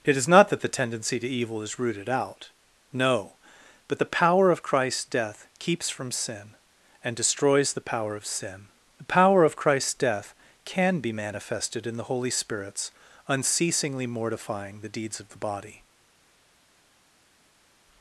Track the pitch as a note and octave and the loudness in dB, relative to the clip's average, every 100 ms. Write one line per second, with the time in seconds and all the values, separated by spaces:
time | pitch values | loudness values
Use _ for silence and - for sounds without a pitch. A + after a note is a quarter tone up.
0 | - C#3 B2+ F#3 G3+ C#3+ A#2 - B2 A#2 | 2 2 8 8 8 2 -2 -2 -4 -4
1 | - B2 A#2+ B2+ A2+ A2 G#2+ - B2 G2+ | -4 -4 -4 -4 -4 -4 -8 -4 -4 -4
2 | G2 B2+ G2 - - _ _ _ _ B2+ | -4 -2 -2 -8 -20 _ _ _ _ 0
3 | C3 A#2+ F#2 _ - - - - - - | 2 2 -2 _ -20 -20 -20 -20 -8 -2
4 | - - E3+ F#3 F#3+ D#3+ - C#3 C3 - | -2 2 4 6 4 4 0 0 0 -4
5 | - C3 A2 G#2 - _ - E3+ - - | -4 -4 -4 -8 -20 _ -4 -2 -4 -8
6 | C3 - - G#2 G#2 - _ _ _ _ | -8 -6 -6 -10 -16 -20 _ _ _ _
7 | B2 A#2 A2+ - C#3+ C#3 C#3 - - A#2+ | -6 -2 -2 2 4 4 2 -4 -6 -4
8 | G#2+ G#2 - - G#2 F#2+ G#2 _ _ _ | -4 -6 -8 -8 -10 -14 -20 _ _ _
9 | - F3+ F#3+ G3 D#3 - D#3 C#3 - - | 0 6 8 8 6 4 2 2 0 0
10 | C3 G#2 - - - _ - - F#3 F3+ | 0 0 -6 -20 -20 _ -6 0 2 0
11 | A#2 A2 G#2 G2+ - G#2+ - A#2+ A#2 A#2 | -4 -4 -6 -8 -6 -6 -4 -6 -6 -8
12 | A2 B2+ B2 - - G#2+ G2 - - _ | -4 -4 -2 -4 -4 -8 -8 -10 -10 _
13 | - - - C3+ B2+ - E3+ - D#3 C3+ | -20 -18 -4 -2 0 0 0 0 -2 -4
14 | B2 A#2 A2+ A2 - G#2 G2+ G#2 G#2 A2+ | -6 -4 -4 -4 -6 -8 -8 -12 -12 -8
15 | A2 - G#2 G#2 A2 G2+ G#2 - _ _ | -8 -10 -14 -8 -6 -6 -10 -20 _ _
16 | _ _ _ _ _ _ _ _ _ _ | _ _ _ _ _ _ _ _ _ _
17 | _ _ _ _ _ _ _ _ _ _ | _ _ _ _ _ _ _ _ _ _